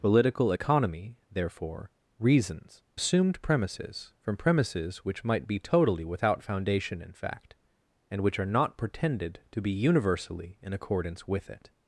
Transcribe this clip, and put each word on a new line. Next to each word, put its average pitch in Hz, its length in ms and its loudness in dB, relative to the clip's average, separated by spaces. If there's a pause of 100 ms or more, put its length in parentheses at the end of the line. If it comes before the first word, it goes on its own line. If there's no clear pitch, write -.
Political 117 520 4
Economy, 107 640 -2 (120)
therefore, 87 600 -6 (260)
reasons 110 680 0 (100)
assumed 185 480 0
premises - 760 -4
from 104 160 -4
premises 107 640 0
which - 260 -6
might 110 240 0
be 104 100 0
totally 110 460 2
without 90 400 0
foundation 98 580 -2
in - 100 -16
fact, - 440 -12 (520)
and 98 140 -4
which 98 160 2
are 95 80 0
not 117 320 0
pretended 107 600 -4 (100)
to - 100 -4
be 101 120 0
universally 95 920 0
in 98 100 -8
accordance 90 540 -4
with 95 240 -4
it. - 220 -18 (160)